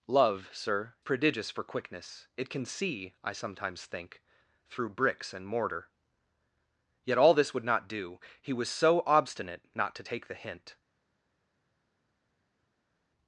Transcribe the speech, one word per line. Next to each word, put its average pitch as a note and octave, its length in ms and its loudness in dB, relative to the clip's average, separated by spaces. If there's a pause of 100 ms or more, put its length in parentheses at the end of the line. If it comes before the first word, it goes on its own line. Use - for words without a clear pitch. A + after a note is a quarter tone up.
Love, A2 440 4
Sir, G#2+ 480 -4
prodigious B2+ 500 0
for - 140 -6
quickness! - 640 -10 (100)
it B2+ 120 -6
can C3+ 160 -4
see, A2+ 480 -6 (100)
I G2+ 100 -4
sometimes G2 520 -8
think, - 360 -10 (460)
through A2+ 240 -4
bricks A#2+ 420 -2
and F#2+ 140 -12
mortar. G2+ 420 -4 (1160)
Yet B2 120 2
all D3+ 160 10
this C#3+ 200 4
would A#2 120 -4
not A2+ 220 0
do, F#2+ 320 -8 (220)
he C#3 120 -6
was A#2 160 -2
so E3+ 360 4
obstinate B2+ 580 0 (100)
not G#2+ 220 -2
to - 80 -12
take A#2 260 -8
the - 80 -10
hint!" - 400 -12 (2500)